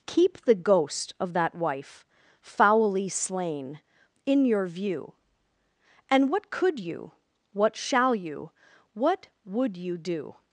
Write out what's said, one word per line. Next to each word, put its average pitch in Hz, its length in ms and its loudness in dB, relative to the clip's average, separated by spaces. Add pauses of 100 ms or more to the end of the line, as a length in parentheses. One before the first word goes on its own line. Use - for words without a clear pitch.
Keep - 400 0
the 240 100 6
ghost 175 640 0
of 185 140 -6
that 165 220 -2
wife, 156 500 -8 (360)
foully 208 680 2
slain, 156 720 -6 (460)
in 277 200 4
your 208 220 2
view 180 460 -6 (960)
And 269 200 4
what 381 200 -2
could 339 300 0
you, 170 320 -10 (420)
what 214 220 2
shall 254 400 2
you, 156 360 -10 (440)
what 285 320 -2 (180)
would 208 320 -4
you 180 200 -6
do 165 380 -8 (180)